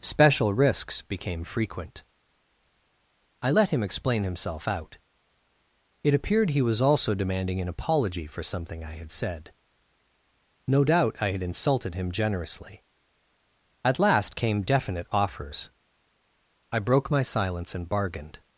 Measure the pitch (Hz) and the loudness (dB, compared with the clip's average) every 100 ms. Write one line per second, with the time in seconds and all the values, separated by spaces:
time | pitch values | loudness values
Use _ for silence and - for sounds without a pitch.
0 | - - 151 - 110 101 139 98 - - | 0 6 6 6 2 4 2 2 -2 -6
1 | - 98 - 85 85 - 110 - 82 - | -6 -8 -6 -6 -6 -4 -4 -6 -12 -16
2 | _ _ _ _ _ _ _ _ _ _ | _ _ _ _ _ _ _ _ _ _
3 | _ _ _ _ 123 185 202 139 101 - | _ _ _ _ 2 2 4 2 0 -2
4 | 131 113 98 87 90 80 - 92 80 - | 0 0 0 -2 -4 -4 -4 -6 -8 -20
5 | _ _ _ _ _ _ _ _ _ _ | _ _ _ _ _ _ _ _ _ _
6 | 147 143 - 214 202 143 120 110 131 147 | 0 2 2 2 2 2 2 2 4 4
7 | - 98 95 95 92 92 90 - - 160 | 2 0 0 0 -2 -2 -4 -4 0 0
8 | 107 90 78 - 80 90 82 80 80 80 | 0 -4 -8 -6 -4 -4 -6 -10 -10 -12
9 | 82 - 107 82 - _ _ _ _ _ | -4 -2 -2 -6 -12 _ _ _ _ _
10 | _ _ _ _ _ _ - 135 143 170 | _ _ _ _ _ _ 0 2 4 4
11 | 123 - 101 95 90 - - 135 95 85 | 2 0 -2 -2 -2 0 0 0 -2 -4
12 | 90 90 107 95 80 - - - _ _ | -4 0 0 0 -4 -6 -8 -20 _ _
13 | _ _ _ _ _ _ _ _ 127 131 | _ _ _ _ _ _ _ _ 0 2
14 | 202 127 - - 113 104 95 135 - 90 | 4 4 2 -2 0 0 2 0 0 -6
15 | - 101 98 - 73 - - _ _ _ | -2 0 0 -2 -10 -10 -12 _ _ _
16 | _ _ _ _ _ _ _ 113 104 135 | _ _ _ _ _ _ _ -4 2 2
17 | - 143 123 113 95 87 87 90 85 101 | 2 0 0 0 0 -2 -4 -6 -2 -2
18 | 98 85 78 - _ | -2 -6 -12 -18 _